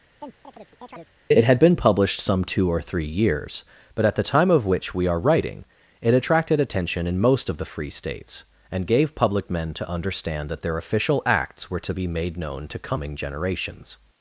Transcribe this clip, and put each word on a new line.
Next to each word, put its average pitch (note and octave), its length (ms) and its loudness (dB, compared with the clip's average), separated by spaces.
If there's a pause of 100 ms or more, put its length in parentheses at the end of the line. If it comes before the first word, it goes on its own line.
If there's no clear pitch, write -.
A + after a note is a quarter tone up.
(1300)
It A2+ 120 6
had B2 140 6
been E3+ 180 6
published G2 420 4
some F#2 240 2
two F#2 260 0
or E2+ 120 0
three E2 240 -4
years; D#2+ 580 -2 (320)
but G#2+ 80 0
at G#2+ 120 2
the - 120 -2
time E3+ 220 4
of C#3 160 4
which - 280 0
we F2+ 140 0
are E2+ 100 2
writing, F2+ 460 0 (380)
it A#2 120 4
attracted D#3+ 460 2
attention F2+ 480 -2
in F2+ 140 0
most B2+ 260 4
of F2 80 -2
the - 160 -8
free D2 180 -6
States, - 540 -8 (260)
and F#2 220 -2
gave D3 240 4
public G2+ 340 2
men E2 260 -2
to - 120 -6
understand E2 640 -4
that D#2 100 -6
their E2 160 -2
official A2 500 0
acts F#2 440 0
were F2+ 100 -4
to - 140 -6
be F2+ 120 -2
made E2 300 -2
known D2+ 320 -6
to - 120 -8
coming D2 360 -6
generations. D#2 800 -6 (240)